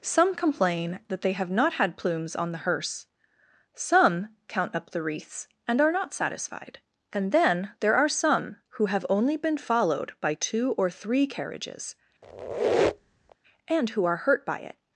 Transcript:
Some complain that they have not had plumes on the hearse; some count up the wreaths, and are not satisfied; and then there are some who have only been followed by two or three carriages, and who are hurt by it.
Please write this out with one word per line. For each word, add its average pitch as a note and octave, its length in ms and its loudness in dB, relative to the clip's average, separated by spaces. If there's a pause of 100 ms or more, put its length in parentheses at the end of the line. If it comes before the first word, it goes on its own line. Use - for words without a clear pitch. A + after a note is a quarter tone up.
Some F4+ 320 4
complain F3+ 640 0 (100)
that F#3+ 120 -6
they F#3+ 120 2
have F#3 180 -2
not A3 220 2
had F#3 240 0
plumes E3 380 -4
on E3+ 160 -2
the E3 140 -10
hearse; - 400 -2 (720)
some G#3+ 540 4 (180)
count - 280 -2
up E3+ 140 -4
the E3 140 -6
wreaths, - 440 -8 (200)
and A#3+ 120 2
are D4+ 120 4
not F4 200 -4
satisfied; - 680 -6 (340)
and G3 180 -2
then G3+ 500 2
there G#3+ 120 4
are D4 160 4
some C#4 460 0 (220)
who G#3+ 100 2
have F#3+ 240 -2
only B3 260 2
been D#4 220 -2
followed G#3+ 600 0
by D3+ 140 0
two A#3 460 -2
or F#3 120 2
three B3 360 0
carriages, - 680 -10 (1700)
and D4+ 240 2
who G#3+ 140 0
are F3 140 2
hurt - 280 2
by D#3 140 -4
it. - 160 -14 (180)